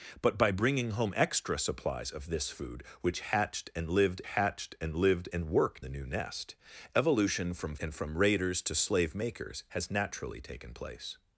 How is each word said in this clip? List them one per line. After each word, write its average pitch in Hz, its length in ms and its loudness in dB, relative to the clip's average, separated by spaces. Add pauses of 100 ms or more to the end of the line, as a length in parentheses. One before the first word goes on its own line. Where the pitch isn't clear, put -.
(200)
But 104 160 4
by 107 140 6
bringing 120 400 2
home 104 260 0
extra 104 420 2
supplies 62 520 -2
of 69 160 -10
this 82 220 -2
food, 64 340 -10 (180)
which 87 180 0
hatched - 560 0
and 82 140 -4
lived 92 340 4
hatched - 580 -2
and 80 140 -4
lived 90 360 4
and 85 180 -4
worked 120 360 0
the 65 80 -10
new 67 160 -8
nest, - 500 -6 (400)
evolution 104 580 4
from 78 260 -6
and 78 160 -6
from 78 220 -4
raiders 92 460 4
to - 120 -4
slave 87 400 2
makers 107 540 -6
has - 220 -4
naturally 71 500 -4
taken 62 320 -12
place. - 460 -10 (180)